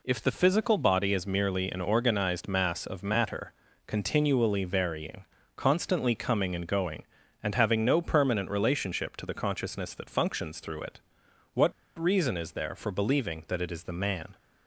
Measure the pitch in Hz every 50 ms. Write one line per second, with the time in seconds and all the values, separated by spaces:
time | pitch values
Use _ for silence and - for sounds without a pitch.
0 | _ - 123 - - 135 - - - 185 180 214 214 - 220 175 127 101 92 92
1 | 101 98 101 95 87 98 95 98 101 98 92 92 92 - - 92 90 87 107 120
2 | 120 123 107 104 98 92 90 87 - - 95 95 92 90 85 - - - 101 87
3 | 95 101 110 117 113 - - - - - _ _ _ _ _ _ _ - - 107
4 | 98 - - 151 151 147 139 123 117 110 101 98 95 87 92 95 92 85 80 78
5 | 78 - - - - _ _ _ _ _ _ - - 135 151 170 - - 190 151
6 | 123 123 117 - - - 117 104 98 90 90 85 87 - 101 101 92 82 80 -
7 | - _ _ _ _ _ _ _ - 107 - - 117 107 117 110 110 120 143 175
8 | 165 - - 151 143 135 117 104 95 - 101 101 104 120 147 - - 95 90 -
9 | - - - - - 92 87 - - 101 98 - - 92 - - 92 - - -
10 | - - - 131 151 190 - - 92 78 78 - - - 80 76 - - _ -
11 | _ _ _ _ _ _ _ _ _ _ _ 127 139 180 - _ _ _ _ 165
12 | 165 175 202 196 160 131 95 87 82 78 - 85 78 78 - - - 107 92 101
13 | 101 110 139 147 120 98 80 78 - - 92 85 87 85 90 82 - - 85 87
14 | 98 101 98 85 80 95 98 _ _ _ _ _ _